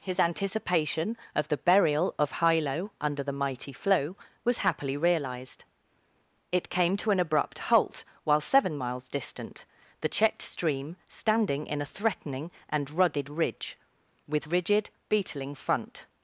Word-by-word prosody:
His 185 -2 -3
anticipation 175 0 +1 0.2
of 150 -1 0
the 150 - +1
burial 175 -2 +4
of 150 -2 0
Hilo 165 +2 +2
under 145 -1 -1
the 140 0 -3
mighty 140 -1 -3
flow 180 +4 +1 0.3
was 245 0 +2
happily 140 0 0
realized. 145 -6 0 0.9
It 180 -1 0
came 180 +2 +2
to 210 +1 +1
an 195 - +3
abrupt 155 -4 +1
halt - - +2 0.2
while 150 0 +4
seven 185 - +5
miles 125 -1 -4
distant, 140 0 -5 0.3
the 155 - +1
checked 220 +6 +3
stream 155 +1 -2
standing 215 -10 +1
in 145 0 -2
a - - -5
threatening 160 -6 -3 0.2
and 145 -2 -1
rugged 150 -4 +1
ridge, 160 +3 -2 0.5
with 150 0 -1
rigid, 180 +6 +2 0.2
beetling 145 -10 0
front. 135 - -3
155 Hz, 140 wpm, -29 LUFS, 145-185 Hz, 0.9 s, seven